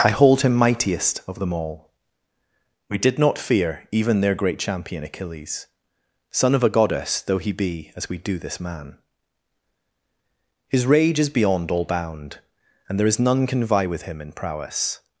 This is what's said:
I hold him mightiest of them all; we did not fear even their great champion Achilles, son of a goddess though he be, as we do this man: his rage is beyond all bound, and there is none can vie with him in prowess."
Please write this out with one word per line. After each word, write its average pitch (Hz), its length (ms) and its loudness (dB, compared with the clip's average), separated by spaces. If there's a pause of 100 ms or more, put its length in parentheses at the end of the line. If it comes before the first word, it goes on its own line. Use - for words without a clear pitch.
I 110 60 6
hold 131 320 6
him 123 140 4
mightiest 120 720 0
of 92 100 -10
them 92 160 -4
all; 80 380 -8 (960)
we 101 80 -2
did 131 220 0
not 147 180 4
fear 87 540 0
even 110 300 0
their 101 120 2
great 95 240 -2
champion 90 460 -8
Achilles, 78 640 -10 (640)
son 131 240 2
of 123 80 2
a 113 80 4
goddess 98 500 0
though 95 160 -2
he 101 140 -2
be, 87 440 -4
as 95 140 -10
we 90 80 -6
do 90 220 -4
this 78 200 -10
man: 82 380 -10 (1700)
his 123 180 2
rage 156 320 4
is 147 100 2
beyond 95 400 2
all 87 160 0
bound, 82 540 -6 (500)
and 98 100 -2
there 104 60 2
is 107 140 2
none 127 260 2
can 127 180 -2
vie 104 220 2
with 87 180 -6
him 80 180 -10
in 76 100 -12
prowess." - 680 -6 (180)